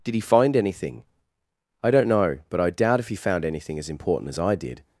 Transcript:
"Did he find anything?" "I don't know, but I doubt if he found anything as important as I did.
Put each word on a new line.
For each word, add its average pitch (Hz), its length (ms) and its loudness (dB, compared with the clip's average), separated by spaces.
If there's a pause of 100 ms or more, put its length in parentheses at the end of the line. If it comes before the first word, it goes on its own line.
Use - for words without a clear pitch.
"Did 117 120 -6
he 110 60 0
find 127 340 4
anything?" 92 480 -2 (800)
"I 117 80 2
don't 127 160 4
know, 95 320 2 (100)
but 87 100 -4
I 87 100 2
doubt 113 300 2
if 117 100 -8
he 110 60 -6
found 90 300 -2
anything 78 340 -6
as 76 100 -10
important 73 400 -4
as 71 100 -8
I 98 160 0
did. 64 280 -12 (160)